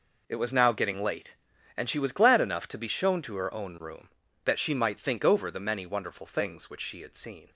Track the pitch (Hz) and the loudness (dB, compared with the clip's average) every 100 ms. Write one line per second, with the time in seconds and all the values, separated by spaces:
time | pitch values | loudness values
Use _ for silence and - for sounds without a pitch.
0 | _ _ _ 117 117 127 123 110 104 95 | _ _ _ -4 0 6 6 6 -2 0
1 | 104 85 - - _ _ _ - 123 151 | -2 -2 -12 -20 _ _ _ -6 -2 0
2 | 135 - 233 233 110 85 - 110 113 - | -2 6 6 6 4 -2 -6 -8 -6 0
3 | 190 185 - 98 92 107 95 85 80 80 | 0 0 -4 -4 -4 -4 -8 -8 -12 -12
4 | - _ _ _ - 117 - 139 113 101 | -18 _ _ _ -2 0 0 2 0 0
5 | - 117 156 202 90 90 101 107 90 101 | -4 2 4 4 0 -4 -4 -4 -4 -6
6 | 90 - 92 - 101 87 - - - 90 | -6 -12 -4 -2 -2 -6 -12 -10 -10 -10
7 | 76 - 117 90 82 | -12 -10 -10 -12 -18